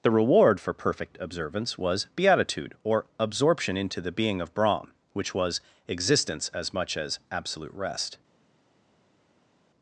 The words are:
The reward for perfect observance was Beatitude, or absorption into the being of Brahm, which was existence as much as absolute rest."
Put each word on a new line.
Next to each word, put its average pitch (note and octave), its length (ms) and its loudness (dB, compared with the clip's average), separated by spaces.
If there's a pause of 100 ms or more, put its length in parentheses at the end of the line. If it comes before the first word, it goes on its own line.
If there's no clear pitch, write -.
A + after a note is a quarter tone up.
The A#2+ 80 6
reward A2+ 480 6
for F2+ 140 -4
perfect - 460 -4
observance F2 580 -6
was F#2 380 -2
Beatitude, C#3+ 580 2 (100)
or A2 220 0 (140)
absorption A#2 580 0
into G2 240 -4
the F2 100 -4
being G2+ 300 0
of E2 120 -8
Brahm, G#2 400 0 (200)
which - 220 -4
was F2+ 260 -2 (260)
existence F2+ 680 -2
as E2+ 200 -6
much F2+ 240 -4
as D2 220 -6 (100)
absolute D#2+ 440 -8
rest." - 440 -8 (1600)